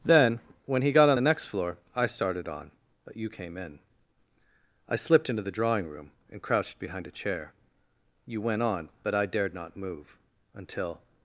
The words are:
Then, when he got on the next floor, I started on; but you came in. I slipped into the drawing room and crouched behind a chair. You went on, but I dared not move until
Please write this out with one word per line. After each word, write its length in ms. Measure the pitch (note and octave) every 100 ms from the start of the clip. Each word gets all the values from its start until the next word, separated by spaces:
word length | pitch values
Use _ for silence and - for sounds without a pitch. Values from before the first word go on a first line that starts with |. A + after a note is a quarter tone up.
Then, 360 | - E3 B2 A#2 - -
when 160 | - C3
he 100 | C#3+
got 180 | C#3+ D3
on 100 |
the 60 | C3
next 260 | C3+ D#3 -
floor, 320 | G2+ F2 F2 _
I 120 | B2 A#2+
started 420 | - G2 F2+ E2+
on; 240 | D2+ D2+ _ _ _
but 120 | - A2+
you 140 | A2
came 260 | - F2 F2
in. 220 | F2 C#2+ _ _ _ _ _ _ _ _ _ _ -
I 80 | A2
slipped 340 | - D#3+ -
into 120 | A2
the 80 | G2
drawing 380 | G2 A2+ A2 E2
room 240 | D2+ D2 _ _
and 120 | G#2
crouched 360 | - A2+ F#2+ -
behind 280 | F2+ F#2 F2+
a 40 |
chair. 440 | - G#2 F2 D#2 _ _ _ _ _ _ _ -
You 140 | A2+
went 220 | A2+ G#2+
on, 280 | A#2 F#2 D2+ _
but 120 | G#2+
I 120 | G2+ G2+
dared 280 | G#2+ G2
not 220 | F2+ E2 G2
move 420 | F#2+ D#2 D2 - _ _ _
until 460 | G2+ F#2+ - F2+ E2 _ _